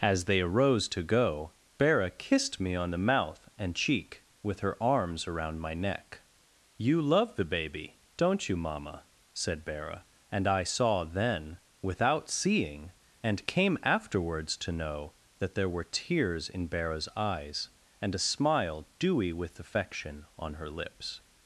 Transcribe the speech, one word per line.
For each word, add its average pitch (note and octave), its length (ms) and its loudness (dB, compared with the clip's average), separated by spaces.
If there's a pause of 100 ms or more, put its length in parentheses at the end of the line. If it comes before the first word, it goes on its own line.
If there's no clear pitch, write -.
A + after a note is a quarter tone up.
As F#2+ 240 4
they G2 160 6
arose G#2+ 480 4
to F#2 140 -2
go, E2 500 2 (240)
Bera C#3 320 4
kissed - 500 0
me F#2 140 0
on F2 160 0
the E2+ 80 -2
mouth G2 580 0
and F2+ 200 -4
cheek - 480 -2 (180)
with G2+ 200 -2
her G2 200 0
arms A2 460 0
around D#2+ 320 -4
my D#2+ 160 -4
neck. - 480 -4 (520)
"You D3+ 280 2
love G3 320 4
the G2+ 100 0
baby, D#2 540 -4 (180)
don't F#3+ 320 2
you F#2+ 80 2
mama?" D2+ 460 -6 (320)
said D#2+ 280 -4
Bera, D#2 420 -8 (260)
and G2+ 160 0
I F#2+ 160 4
saw G#2 400 2
then, E2 560 -2 (240)
without A#2 480 0
seeing, F2+ 600 -2 (280)
and G#2+ 240 0
came F#3 380 2
afterwards E2+ 840 -2
to F2+ 60 -4
know D2+ 420 -4 (240)
that F#2 160 -4
there F#2+ 160 0
were E2+ 280 -4
tears F#2 520 0
in F2+ 160 -4
Bera's E2 500 -2
eyes E2+ 540 -4 (320)
and G2 140 -2
a F#2+ 120 -2
smile G#2 600 0 (100)
dewy C3+ 340 2
with E2+ 280 -6
affection D#2 680 -6 (100)
on D#2 200 -6
her D#2 160 -8
lips. - 500 -10 (240)